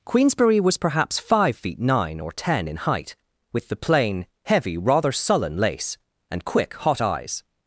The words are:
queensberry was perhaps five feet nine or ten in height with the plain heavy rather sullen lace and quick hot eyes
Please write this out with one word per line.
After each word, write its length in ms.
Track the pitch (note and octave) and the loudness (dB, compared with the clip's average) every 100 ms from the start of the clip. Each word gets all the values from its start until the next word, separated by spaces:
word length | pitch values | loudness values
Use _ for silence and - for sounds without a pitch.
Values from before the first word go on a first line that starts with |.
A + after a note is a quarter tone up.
queensberry 540 | - A#3+ C#4 - A#3 G#3+ | 2 4 4 4 4 4
was 180 | F#3 D#3 | 4 2
perhaps 420 | E3+ D3+ - - | 0 -2 -4 -6
five 360 | - A3 F3+ | 0 2 2
feet 240 | A2+ F2+ D#2 | 0 -8 -4
nine 400 | B2 C3 E2 D#2+ | 0 0 0 -6
or 140 | D#2+ | -10
ten 360 | - - C#3 D#2+ | -6 -2 -2 -2
in 80 | D#2 | -4
height 380 | - G2+ - - _ _ _ | -4 -4 -6 -20 _ _ _
with 160 | A#2+ - | -6 -4
the 80 | G#2 | -6
plain 500 | - D#3 A2+ F#2+ F2+ _ - | 2 2 2 -2 -6 _ 0
heavy 320 | G#3+ F#2+ E2 | 0 0 -2
rather 340 | G2+ D3 D3+ | 2 2 2
sullen 460 | B2 - F#3+ E2 D#2+ | -2 0 0 0 0
lace 400 | G#2 C#2 - - _ _ _ | -2 -2 -10 -12 _ _ _
and 140 | F2 | -8
quick 300 | - - - | -2 -2 -2
hot 280 | - D#3+ C3+ | -4 -2 0
eyes 420 | A2 D2+ B1+ - _ _ | -2 -2 -8 -12 _ _